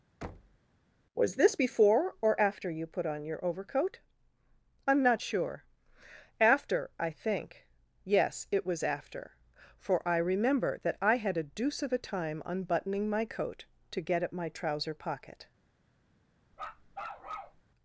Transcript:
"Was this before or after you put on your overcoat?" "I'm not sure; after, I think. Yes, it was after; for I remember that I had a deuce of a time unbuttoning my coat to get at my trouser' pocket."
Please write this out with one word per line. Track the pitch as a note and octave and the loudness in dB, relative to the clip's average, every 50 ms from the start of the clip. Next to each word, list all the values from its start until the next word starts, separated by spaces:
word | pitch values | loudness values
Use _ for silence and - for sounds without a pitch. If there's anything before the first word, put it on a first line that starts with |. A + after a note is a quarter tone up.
| _ _ _ _ - - - - - _ _ _ _ _ _ _ _ _ _ _ _ _ _ | _ _ _ _ -12 -12 -12 -14 -20 _ _ _ _ _ _ _ _ _ _ _ _ _ _
"Was | - G3+ G3 F3+ | 0 0 0 4
this | B3 D4 A4 - | 4 4 4 6
before | - C4 A#3+ - - G#3+ G3+ G#3+ B3+ F4 F#4+ - _ | 2 -2 0 4 4 6 6 6 4 2 -2 -6 _
or | - A3 - | 0 0 2
after | - G#3+ G3 - - - F3+ | 4 2 0 0 -4 -6 -6
you | D#3+ D#3+ E3 | -4 -4 -6
put | E3 - F#3 E3 | -6 -6 -4 -4
on | D#3+ D3 D3+ D3 | -4 -4 -6 -6
your | D#3 D#3+ - | -8 -8 -4
overcoat?" | - F3+ E3 F#3 G3 - - B3 E4+ G4 - - _ _ _ _ _ _ _ _ _ _ _ _ _ _ _ _ _ | -4 -4 -4 -4 -10 -2 0 0 0 0 -4 -10 _ _ _ _ _ _ _ _ _ _ _ _ _ _ _ _ _
"I'm | - C4+ C#4+ C4 | 2 2 4 6
not | B3 A#3 - | 4 2 2
sure; | - - - F#3+ D#3+ C#3+ C#3+ - _ _ _ _ _ _ _ - - - - - - _ _ _ | -2 -2 -2 0 0 -2 -4 -10 _ _ _ _ _ _ _ -20 -20 -20 -20 -20 -20 _ _ _
after, | A3+ A3 C4 C#4+ - - F#3+ D#3 C#3 - _ - | 6 6 6 4 2 -2 -2 -2 -2 -6 _ -4
I | E3 E3 | -4 -4
think. | D#3 - - A3 G#3 D3+ - - - - _ _ _ _ _ _ _ _ _ | -4 -4 -2 -2 -2 -2 -4 -8 -16 -20 _ _ _ _ _ _ _ _ _
Yes, | F#3 G3+ G3 D#3+ - - - - _ | 2 4 4 4 4 -2 -10 -6 _
it | - G3 - | -2 -2 0
was | F#3 F3 D#3+ | -2 -2 -2
after; | - C#3+ D3 C#3+ - - - D3 - - _ _ _ _ _ _ - - - | -2 -2 -2 -4 -8 -12 -12 -12 -12 -14 _ _ _ _ _ _ -20 -20 -20
for | _ - - F#3 - - F3 | _ -2 0 0 0 2 0
I | E3+ | 0
remember | E3+ E3+ F3+ F#3 G3+ A3 B3+ C#4+ B3+ F3+ C#3+ - - - | 2 2 2 0 2 2 2 2 2 2 0 -2 0 -2
that | E3+ - - | -2 -2 2
I | G3 G#3 A#3 | 4 4 4
had | B3 G#3 G#3 F3 | 4 2 0 0
a | E3 D#3 | -2 -4
deuce | D3 - - A#3 C#4+ - - D4 | -4 -4 -2 -2 -2 -2 -4 -4
of | C4 | -2
a | B3+ B3 | -2 -4
time | - - - F#3 E3 D#3 D#3 D#3+ - | -4 -6 -6 -4 -4 -4 -6 -6 -6
unbuttoning | - F3 F#3+ F#3 - F3 D#3+ - G3 G3 G3 G#3 G#3+ | -6 -4 -6 -2 0 0 0 0 -2 -4 -2 -2 -2
my | G#3 G#3+ A3+ | -2 -2 -2
coat | A3 - - D3+ C3+ - - - _ _ _ _ _ | -4 -4 -6 -6 -6 -6 -12 -18 _ _ _ _ _
to | - F#3+ | -8 -6
get | D#3+ - F3+ E3+ E3+ | -2 0 0 0 0
at | - | -2
my | - F3+ E3+ | -4 -6 -6
trouser' | D#3+ - - - D#3+ D3+ D3+ - D#3+ D3+ | -6 -6 -4 -4 -4 -2 -2 -4 -6 -8
pocket." | _ - F3 C#3+ C#3 - - - _ - _ _ _ _ _ _ _ _ _ _ _ _ _ _ _ _ _ _ _ _ _ _ - - - - - - - _ - - - - - - - - - - - _ _ _ _ _ _ | _ -6 -8 -8 -8 -10 -20 -20 _ -20 _ _ _ _ _ _ _ _ _ _ _ _ _ _ _ _ _ _ _ _ _ _ -14 -14 -14 -14 -18 -20 -20 _ -14 -14 -14 -14 -16 -14 -12 -12 -12 -12 -16 _ _ _ _ _ _